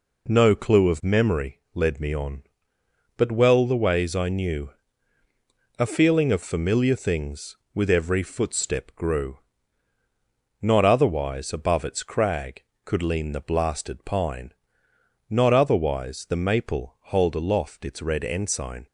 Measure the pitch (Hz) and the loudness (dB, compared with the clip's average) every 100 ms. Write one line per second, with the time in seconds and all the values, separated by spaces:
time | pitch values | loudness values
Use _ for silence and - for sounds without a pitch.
0 | _ _ - 113 117 101 - 107 92 80 | _ _ 0 4 6 4 4 4 6 2
1 | 90 107 117 78 69 - _ 87 82 71 | 2 2 2 0 -4 -12 _ -2 -2 0
2 | 73 76 71 71 _ _ _ _ _ _ | -4 -4 -6 -10 _ _ _ _ _ _
3 | _ - 117 110 123 123 123 123 104 87 | _ -2 -2 4 4 4 2 0 2 2
4 | 87 92 90 95 92 76 71 _ _ _ | 0 -2 -2 -2 -2 -4 -8 _ _ _
5 | _ _ _ _ _ _ _ - 120 - | _ _ _ _ _ _ _ -6 -4 2
6 | 160 160 147 95 - 85 85 117 127 131 | 4 4 2 0 -2 -4 0 0 0 0
7 | - 82 73 73 - - _ - 98 87 | -2 -4 -4 -10 -16 -20 _ -4 2 2
8 | 82 92 90 - 113 - - 71 - - | 2 -2 -2 -4 -4 -4 -6 -6 -8 -8
9 | 82 76 67 65 _ _ _ _ _ _ | -4 -2 -4 -12 _ _ _ _ _ _
10 | _ _ _ _ _ _ 107 110 98 123 | _ _ _ _ _ _ 2 4 6 6
11 | 131 78 69 67 67 82 90 82 - - | 2 0 -4 -6 -8 -4 0 0 -2 -10
12 | - - 104 78 65 - _ _ - 98 | -8 -2 0 -2 -8 -16 _ _ -6 -2
13 | 82 82 78 71 - 82 82 78 - 69 | -2 -2 -4 -6 -2 -2 -2 -4 -12 -12
14 | - 101 80 64 64 _ _ _ _ _ | -6 -4 -4 -6 -14 _ _ _ _ _
15 | _ _ _ 110 123 123 147 104 76 67 | _ _ _ 2 4 4 4 2 0 -2
16 | 64 65 - 87 92 113 - 71 64 _ | -8 -12 -6 -4 0 -2 -2 -6 -6 _
17 | _ 98 90 78 85 104 76 - 73 - | _ 0 0 0 -2 -2 -4 -10 -12 -8
18 | 78 76 57 87 101 - 65 62 62 | -4 -4 -4 -6 -4 -6 -8 -12 -16